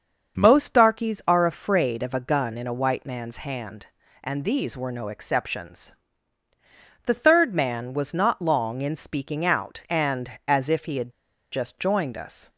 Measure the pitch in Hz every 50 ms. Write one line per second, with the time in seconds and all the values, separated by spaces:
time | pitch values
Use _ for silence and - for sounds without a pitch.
0 | _ _ _ _ _ _ _ 185 190 214 262 294 - - _ 247 226 220 220 -
1 | 226 220 214 - - - 175 175 175 170 - - - - 202 180 147 123 117 113
2 | 127 127 139 131 123 - 151 143 131 117 110 117 123 123 120 123 131 131 131 -
3 | _ 139 127 123 117 117 120 - - 151 131 127 113 101 101 107 - - _ _
4 | _ _ _ _ - 135 139 143 139 185 262 285 156 120 - 131 127 127 123 120
5 | 117 101 104 - - - 147 123 - - - 101 87 85 87 - - - _ _
6 | _ _ _ _ _ _ _ _ _ _ _ _ _ _ _ - - - _ _
7 | _ - 233 - - 311 330 349 339 262 190 165 139 127 120 117 120 123 131 147
8 | 143 - - 165 196 226 - _ 175 160 151 127 113 113 117 131 139 143 160 -
9 | - - - 143 135 - 151 147 170 180 160 110 95 - - - - - 170 160
10 | 151 143 135 127 123 120 - - _ - 143 135 127 139 160 151 - - 143 131
11 | 120 123 _ _ _ _ _ _ _ _ - 135 120 - - _ - 185 208 202
12 | 165 131 110 85 80 - - - - - _